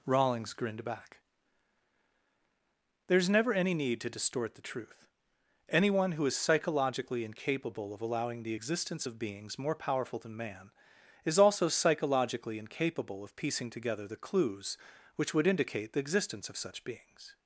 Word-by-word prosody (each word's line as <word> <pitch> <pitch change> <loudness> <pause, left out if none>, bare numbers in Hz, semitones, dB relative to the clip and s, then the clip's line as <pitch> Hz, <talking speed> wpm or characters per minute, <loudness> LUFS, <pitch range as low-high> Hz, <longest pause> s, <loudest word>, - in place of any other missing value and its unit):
Rawlings 130 -5 +3
grinned 115 -1 -6
back. 115 -3 -9 1.8
"There's 180 0 +5
never 225 +4 +5
any 185 -2 +2
need 130 -7 -1
to - - -3
distort - - -1
the - - -21
truth. - - -11 0.6
Anyone 190 +1 +5
who 155 -2 -1
is 130 - +2
psychologically 135 -6 +1
incapable 110 -2 -4
of 105 - -14
allowing 120 +1 -3
the 115 0 -4
existence 160 +5 -3
of 115 -3 -8
beings 105 -2 -7
more 150 +4 -2
powerful 130 -5 -2
than 110 -2 -14
Man 100 -4 -9 0.5
is 160 +3 +2
also 200 -4 +8
psychologically 130 -9 +2
incapable 110 -4 -4
of 100 - -18
piecing 130 -5 -2
together 110 -3 -5
the 110 - -10
clues 100 - -1 0.4
which 150 - -1
would 155 +2 +3
indicate 110 - +1
the 145 - +2
existence 185 +9 -1
of - - -7
such - - -7
beings." 405 0 -13
130 Hz, 150 wpm, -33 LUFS, 115-165 Hz, 1.8 s, also